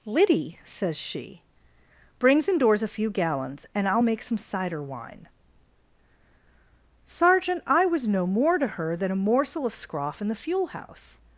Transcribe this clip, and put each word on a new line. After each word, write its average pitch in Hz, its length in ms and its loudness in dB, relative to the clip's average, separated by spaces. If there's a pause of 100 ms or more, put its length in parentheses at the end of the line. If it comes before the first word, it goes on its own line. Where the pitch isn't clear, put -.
'Liddy,' 220 580 2
says 165 340 -4
she, - 460 -10 (760)
'brings 285 300 4
indoors 233 340 4
a 220 40 -2
few 214 240 -4
gallons, 143 540 -2 (100)
and 196 120 0
I'll 196 140 2
make 226 240 0
some 226 140 -4
cider 180 460 -6
wine.' 131 460 -12 (1800)
Sergeant, 359 600 2
I 320 200 4
was 320 220 0
no 190 200 2
more 277 320 2
to 277 80 2
her 165 280 -4
than 185 160 -2
a 190 40 -2
morsel 240 500 0
of 220 80 -2
scroff - 480 -6
in 208 60 -4
the 220 80 -2
fuel 359 320 -2
house!" - 520 -16 (180)